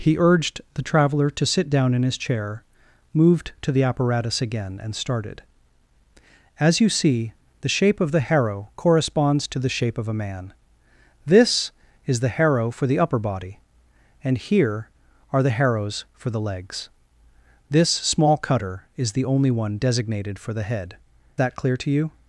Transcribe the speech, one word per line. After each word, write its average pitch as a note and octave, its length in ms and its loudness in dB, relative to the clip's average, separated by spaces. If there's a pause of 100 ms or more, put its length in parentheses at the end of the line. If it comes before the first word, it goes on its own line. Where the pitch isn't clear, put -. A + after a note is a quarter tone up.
He D#3 160 2
urged E3+ 440 2 (120)
the - 80 -6
traveler D3 480 2
to C#3+ 160 -2
sit E3+ 240 -2
down C3 240 2
in B2 80 0
his B2+ 160 0
chair, G#2+ 460 -6 (500)
moved E3 380 4 (100)
to - 100 -2
the C3+ 120 2
apparatus A#2+ 580 0
again, G#2 400 -6
and A2 140 -8
started, A2 480 -6 (1160)
"As E3 220 2
you A3 80 6
see, A#2 460 0 (240)
the C3+ 100 -4
shape G3+ 320 2
of D#3+ 100 0
the D3 140 2
harrow G#2+ 500 0
corresponds D3 760 2
to C#3+ 100 -4
the B2+ 100 -2
shape A#2+ 300 -2
of A2 80 -6
a A2 120 -4
man. F#2+ 360 -10 (680)
This A3 480 4 (360)
is B2 120 0
the A#2 140 -2
harrow B2+ 380 2
for C3+ 160 -4
the C3 100 2
upper E3 220 0
body, G2 400 -6 (640)
and C3 160 0
here A2+ 500 0 (420)
are C3+ 120 2
the B2+ 120 2
harrows A2 500 -2 (100)
for - 160 -6
the G#2+ 100 -4
legs. F#2+ 480 -8 (800)
This E3 220 2
small D3+ 460 2
cutter G2+ 500 -4 (100)
is B2 140 -4
the C3 140 -2
only C3+ 260 2
one G#2+ 260 -2
designated G#2+ 640 -2
for - 140 -8
the G#2+ 100 -4
head. G2 320 -6 (420)
That B2+ 180 -2
clear B2+ 220 -2
to - 120 -4
you?" D3+ 200 0 (200)